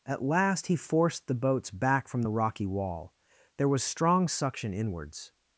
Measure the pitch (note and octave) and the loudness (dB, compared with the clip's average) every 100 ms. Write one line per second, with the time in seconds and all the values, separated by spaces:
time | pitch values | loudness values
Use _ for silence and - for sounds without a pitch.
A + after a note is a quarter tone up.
0 | - C#3 C3+ E3 G3 F#3 - E3+ - D#3+ | -6 -4 0 2 2 0 0 -2 2 4
1 | E3 - - B2 C3 C3 - F#2+ C3 C3+ | 4 0 -4 0 2 0 -2 -2 2 2
2 | - B2+ A2+ A2 A2 - G2+ G2 G2 E2 | 0 -2 0 0 0 -2 -4 -2 -4 -6
3 | D#2 _ _ _ _ - C#3+ C#3 - - | -10 _ _ _ _ -2 2 2 -2 0
4 | E3 F3+ F3 - C#3 - G#2+ F#2+ A2 E2+ | 2 4 2 0 -4 -4 -4 -2 -2 -4
5 | D2+ - - _ _ | -8 -12 -18 _ _